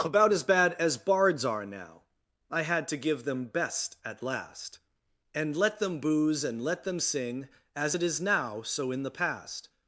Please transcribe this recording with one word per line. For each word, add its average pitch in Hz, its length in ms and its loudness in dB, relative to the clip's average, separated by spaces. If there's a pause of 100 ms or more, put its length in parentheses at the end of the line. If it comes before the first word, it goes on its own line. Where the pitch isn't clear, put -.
About 208 300 6
as 165 100 2
bad 180 300 6
as 160 240 0
bards 190 480 2
are 107 200 0
now. 90 360 -14 (480)
I 160 140 -2
had 160 260 -2
to 151 80 -4
give 139 260 -2
them 127 220 -4
best - 580 -4
at 110 200 -10
last. 120 560 -8 (540)
And 151 220 -2
let 208 240 2
them 180 200 -2
booze 151 440 2
and 117 180 -2
let 165 220 -2
them 180 160 -4
sing; 131 480 -4 (280)
As 147 200 0
it 175 80 0
is 165 180 -2
now, 143 440 -2
so 131 280 -4
in 131 120 -2
the 135 80 -4
past. 143 580 -6 (180)